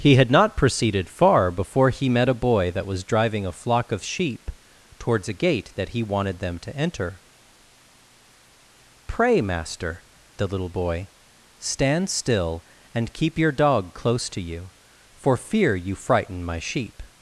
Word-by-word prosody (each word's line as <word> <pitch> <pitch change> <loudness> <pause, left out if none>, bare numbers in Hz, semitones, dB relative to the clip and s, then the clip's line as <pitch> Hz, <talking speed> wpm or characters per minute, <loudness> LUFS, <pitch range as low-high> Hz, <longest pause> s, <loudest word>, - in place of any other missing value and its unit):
He 145 -4 +9
had 130 -1 +6
not 210 +8 +6
proceeded 110 - +2
far 90 - +5
before 125 +9 +2
he 135 +2 -2
met 125 0 +4
a 130 -4 +1
boy 110 -8 +2
that 95 +2 -5
was 95 -1 -5
driving 110 0 0
a 90 - -4
flock 120 +4 -1
of 105 -5 -3
sheep 160 - -4 0.5
towards 115 -4 -1
a - - -4
gate 170 - -1
that 95 -2 -4
he 120 - -4
wanted 100 -4 -2
them 90 -3 -5
to 85 - -13
enter. 100 - -4 1.8
"Pray, 230 -3 +3
master," 85 -5 -5 0.4
the 100 - -1
little 95 -2 -5
boy, 90 +1 -4 0.5
"stand 160 +8 +1
still, 85 -9 -1 0.3
and 115 -1 -3
keep 160 0 -2
your 160 -1 +4
dog 130 - +2
close 120 0 -1
to 105 - -7
you, 85 +1 -10 0.4
for 130 -3 +2
fear 195 - +1
you 95 +2 -6
frighten 90 -1 0
my 85 -1 -6
sheep." 80 - -6
110 Hz, 160 wpm, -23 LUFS, 90-135 Hz, 1.8 s, He